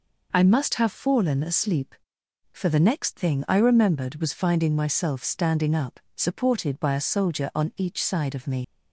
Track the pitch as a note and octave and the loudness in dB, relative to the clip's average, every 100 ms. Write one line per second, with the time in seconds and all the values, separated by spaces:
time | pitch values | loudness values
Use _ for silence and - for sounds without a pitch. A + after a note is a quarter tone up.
0 | _ _ _ F3+ F#3 A#3 - - A3+ - | _ _ _ 2 4 4 0 -2 -2 -2
1 | C4+ C4+ F3 C3+ D#3 - G#3+ D#3 C3 - | -2 0 0 -2 -2 -4 -2 -2 -4 -14
2 | _ _ _ _ _ - F3 D3 F3+ C#4+ | _ _ _ _ _ -4 0 4 4 2
3 | - - F3 C#3 - F#3+ A#3+ A#3 G#3 C#3+ | -6 -4 -2 -2 0 2 4 4 4 0
4 | B2+ D3+ D#3+ - F3+ E3+ D#3+ D3+ D3+ - | -4 -4 -6 -2 0 2 2 0 -2 -2
5 | D#3+ C3+ - - E3 D#3+ D3+ D#3+ C3 - | -2 -4 -6 -2 0 0 0 0 -4 -10
6 | _ - - - B3+ A#3 D3 C3+ D3 C#3 | _ -6 -6 -2 -2 0 -2 -2 -2 -2
7 | - G3+ F#3+ D3+ C#3 D#3 D3+ - F3+ - | -2 -2 -2 -2 -4 -2 -4 -2 -6 -4
8 | - E3+ C#3+ C3+ C3+ C3 B2 _ _ | -4 -2 -2 -4 -4 -4 -6 _ _